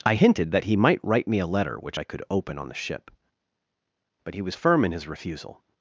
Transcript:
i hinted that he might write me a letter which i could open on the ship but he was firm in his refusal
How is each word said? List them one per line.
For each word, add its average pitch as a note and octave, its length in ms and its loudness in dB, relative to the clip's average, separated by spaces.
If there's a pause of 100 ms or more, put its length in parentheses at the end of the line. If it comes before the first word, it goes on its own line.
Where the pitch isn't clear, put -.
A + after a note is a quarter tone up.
i A2 120 4
hinted A2 380 4
that F#2 120 2
he G#2+ 120 2
might A2 280 4
write A2 240 0
me G#2+ 120 2
a F2 60 0
letter E2 320 -2
which - 220 -8
i D2+ 80 -6
could - 240 -12
open F2+ 300 -4
on C#2 100 -8
the - 60 -14
ship - 360 -10 (1120)
but F2 100 -10
he G2 80 -6
was F2+ 120 -6
firm E3 300 2
in E2+ 80 -2
his D#2 160 -10
refusal D#2 540 -12 (180)